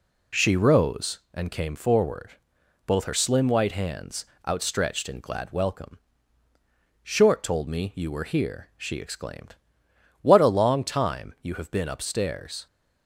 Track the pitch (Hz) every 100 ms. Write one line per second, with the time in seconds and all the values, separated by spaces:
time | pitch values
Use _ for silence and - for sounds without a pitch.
0 | _ _ _ - - 92 117 147 76 55
1 | - - _ - 87 - 80 78 123 117
2 | 80 53 - - _ _ _ _ - 95
3 | 98 - - 131 131 117 107 90 92 71
4 | 50 - - _ - 90 - - 82 -
5 | - 62 - 60 60 85 95 - - -
6 | _ _ _ _ _ _ _ _ _ _
7 | - - 208 - - 85 73 82 98 -
8 | 82 73 80 160 78 50 - _ - 62
9 | - - 62 50 50 - _ _ _ _
10 | _ _ 127 165 139 98 113 139 - 139
11 | 107 64 52 - 87 85 85 101 78 67
12 | - - 95 50 - - - _ _ _